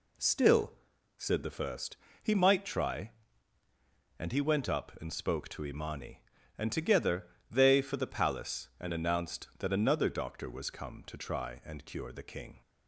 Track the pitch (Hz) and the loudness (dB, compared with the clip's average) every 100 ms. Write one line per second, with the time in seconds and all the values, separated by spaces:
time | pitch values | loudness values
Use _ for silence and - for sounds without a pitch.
0 | _ _ - - 247 92 53 - _ _ | _ _ -4 6 8 8 4 -8 _ _
1 | _ _ - 87 76 - 71 64 - - | _ _ 0 0 0 -4 -4 -4 -10 -12
2 | - - - 208 180 202 - 95 69 64 | -20 -6 -2 4 4 4 0 0 0 -2
3 | 107 _ _ _ _ _ _ _ _ _ | -8 _ _ _ _ _ _ _ _ _
4 | _ _ 85 131 143 151 120 73 - - | _ _ -2 0 2 2 2 -2 -2 -10
5 | 80 - - 80 - - 73 71 78 76 | -8 -4 -2 -2 -2 -6 -6 -4 -4 -4
6 | 58 - _ _ _ - 110 160 170 196 | -8 -16 _ _ _ -6 -4 -2 4 4
7 | 101 87 - _ _ 117 135 139 135 131 | 4 0 -4 _ _ 4 6 6 2 -4
8 | 123 - 82 64 62 - - _ 90 82 | -4 2 0 0 -6 -10 -12 _ -4 -2
9 | 82 87 85 - - _ 95 98 113 156 | 0 0 -2 -10 -16 _ -2 2 2 2
10 | 110 73 64 - 65 62 67 - 64 57 | 0 -2 -6 -8 -10 -8 -10 -8 -10 -10
11 | - 73 - 76 60 62 - 76 - 80 | -14 -12 -6 -4 -6 -10 -10 -12 -8 -10
12 | 62 60 - - 60 - _ _ | -8 -10 -10 -12 -12 -18 _ _